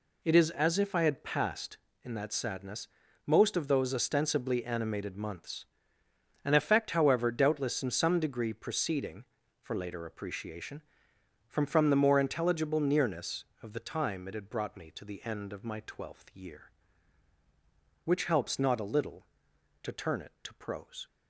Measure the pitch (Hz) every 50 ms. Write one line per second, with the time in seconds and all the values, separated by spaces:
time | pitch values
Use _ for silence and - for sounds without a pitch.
0 | _ _ _ _ _ 170 156 170 160 156 - - 151 170 165 190 202 202 - 175
1 | 165 156 135 - - - - 147 123 92 80 - - - - _ _ _ _ _
2 | _ 127 117 107 104 104 - - - 113 95 92 92 98 104 - - _ _ _
3 | _ _ _ _ _ - 151 175 214 208 - 175 147 135 143 135 131 127 135 120
4 | - - - 143 156 147 - 143 123 127 127 123 113 120 120 113 113 110 107 104
5 | 95 101 92 98 104 107 98 85 - - - - - _ _ _ _ _ _ _
6 | _ _ _ _ _ _ _ _ _ 143 147 147 - - 214 226 220 - - 170
7 | 156 147 131 117 120 120 117 117 139 143 156 143 139 120 - - - 127 - -
8 | 165 165 180 175 160 147 123 120 117 113 107 _ - - 110 - - - 160 143
9 | 110 87 80 95 123 _ _ _ _ _ _ _ _ - 117 101 90 87 87 85
10 | 85 82 _ - 110 90 87 - - 90 80 87 - - 139 151 _ _ _ _
11 | _ _ _ _ _ _ _ _ _ _ - 151 147 - - 160 151 147 143 139
12 | 139 139 139 139 139 135 - 165 165 175 175 156 156 147 156 156 147 139 143 151
13 | 135 110 87 82 - - - - - _ _ _ - 110 104 113 - - - 160
14 | 151 113 98 92 90 95 95 110 101 98 - 113 107 101 - 95 82 80 _ -
15 | 110 101 104 - - 117 110 104 101 98 101 98 104 113 107 107 104 - - -
16 | 95 76 73 - - - _ 98 92 87 73 71 - - _ _ _ _ _ _
17 | _ _ _ _ _ _ _ _ _ _ _ _ _ _ _ _ _ _ _ _
18 | _ 160 175 - - - 170 143 113 - - - 135 135 123 110 107 101 120 147
19 | - 87 80 - _ _ _ _ _ _ _ _ _ _ _ _ - - 113 -
20 | - 160 147 98 76 - _ _ _ - - _ - - 98 76 - _ - -
21 | - _ _ _ _